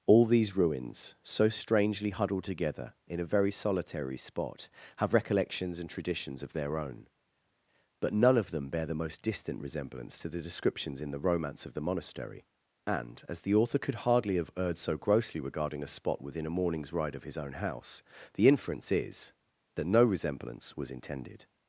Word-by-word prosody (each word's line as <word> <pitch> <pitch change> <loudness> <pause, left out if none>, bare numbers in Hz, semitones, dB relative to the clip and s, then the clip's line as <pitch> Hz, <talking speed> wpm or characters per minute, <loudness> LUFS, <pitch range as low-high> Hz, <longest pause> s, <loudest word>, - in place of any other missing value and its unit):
All 115 +3 +11
these 110 -4 +4
ruins, 75 -9 0
so 110 - +4
strangely 105 -1 +2
huddled 100 -1 -1
together 90 -2 -4
in 85 - -5
a 85 - -1
very 100 +2 +3
solitary 90 -10 -1
spot, - - -6 0.3
have - - 0
recollections 90 -2 +2
and 85 -1 -6
traditions 70 -3 -3
of - - -10
their 75 -1 -2
own, 70 -6 -6 0.9
but - - -1
none 125 +4 +7
of 110 - 0
them 70 -4 -4
bear 80 0 -1
the 80 - -3
most 80 0 -5
distant 110 -3 -2
resemblance 70 -4 -8
to 85 - -6
the 85 +2 -5
descriptions 75 -4 -2
in 75 - -5
the 70 0 -5
Romance 80 -4 0
of - - -12
the 75 - -5
Monastery; 90 0 -4 0.4
and - - -3
as 85 -1 -6
the 100 +5 +2
author 120 +6 +4
could 140 - -4
hardly 120 -6 +4
have 85 -2 -1
erred 90 -2 -1
so 80 -2 -1
grossly 105 -4 +2
regarding 75 +1 -3
a 70 - -4
spot - - -2
within 80 +3 -6
a 80 +2 -4
morning's 85 -4 -1
ride 80 -3 -1
of - - -11
his - - -9
own 70 -4 -6
house, - - -4 0.3
the - - +7
inference - - +4
is, - - -1 0.4
that 75 - -3
no 115 +5 +8
resemblance 85 - -2
was 70 -3 -5
intended. 65 +1 -9
85 Hz, 185 wpm, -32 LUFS, 75-100 Hz, 0.9 s, All